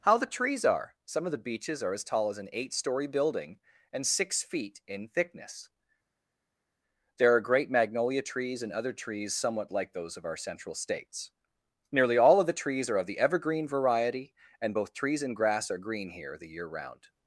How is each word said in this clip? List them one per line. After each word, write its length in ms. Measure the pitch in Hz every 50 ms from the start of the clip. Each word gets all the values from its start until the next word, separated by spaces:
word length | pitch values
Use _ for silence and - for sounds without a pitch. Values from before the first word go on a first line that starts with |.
How 160 | - 202 220
the 80 | 240 247
trees 400 | - - - 247 269 285 247 -
are! 300 | 127 95 78 - - _ _ _
Some 220 | - - 151 165
of 40 | 185
the 60 | 147
beeches 460 | 120 104 123 113 110 - - 156 135 110
are 100 | 92 98
as 100 | 104 -
tall 280 | - - 113 107 104
as 80 | 101 104
an 100 | 98 95
eight 220 | - 117 131 131 -
story 320 | - - 139 127 135 143
building, 540 | 139 135 139 143 156 127 95 76 76 92 _ _ _ _ _ _ _ -
and 120 | 131 135
six 360 | - - - 190 190 - -
feet 400 | - - - 160 107 101 _ - _
in 220 | - 98 101 110 110
thickness. 600 | _ 170 170 170 - 80 87 - - - - _ _ _ _ _ _ _ _ _ _ _ _ _ _ _ _ _ _ _ _ _ _ _ _ _ _ _ _ _ _
There 180 | - 123 120 120
are 60 | 120
great 300 | 104 117 127 135 139 -
magnolia 500 | 127 123 113 104 110 117 120 127 135 135
trees 420 | 131 - - 131 127 127 131 117
and 80 | 120 107
other 220 | - 110 117 127
trees 400 | 117 - - 117 107 104 104 101
somewhat 400 | - - - 120 113 110 101 -
like 220 | 92 101 95 - _
those 240 | 90 85 82 - 92
of 80 | 82
our 100 | 82 80
central 380 | - - 98 85 - - 92 78
states. 560 | - - - - 78 78 _ - - - - _ _ _ _ _ _ _ _ _ _ _ _
Nearly 280 | - 135 131 120 120 120
all 200 | 117 143 180 202
of 80 | 185
the 60 | 160
trees 380 | - - - 143 131 131 127 120
are 80 | 107 98
of 80 | 92
the 120 | 92 95 -
evergreen 480 | 120 143 175 170 - 156 160 160 156
variety, 680 | 147 143 139 131 127 117 113 117 123 123 131 135 - _ _ - - _ _
and 160 | 117 110 101
both 180 | 107 101 -
trees 300 | _ - - 135 151 147
and 140 | 143 127 117
grass 340 | 101 110 107 107 107 107 -
are 80 | 98 90
green 320 | 92 110 113 104 98 87
here 260 | - 90 76 69 71
the 120 | 78 85 80
year 180 | 80 85 87
round. 460 | 80 80 78 71 64 62 _ - - _ _ _